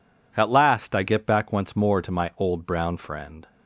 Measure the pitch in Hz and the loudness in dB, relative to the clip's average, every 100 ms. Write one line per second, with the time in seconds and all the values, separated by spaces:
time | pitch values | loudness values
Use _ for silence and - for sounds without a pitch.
0 | _ _ _ - 107 131 147 117 - 101 | _ _ _ -2 4 4 4 2 0 -2
1 | 98 110 - 107 - 101 95 104 104 98 | 0 0 2 0 0 -4 -2 0 2 2
2 | 87 90 85 - 95 87 87 85 85 87 | 0 -4 -4 -2 -2 -2 -4 -2 -2 -4
3 | - 76 73 78 - _ | -8 -12 -12 -18 -20 _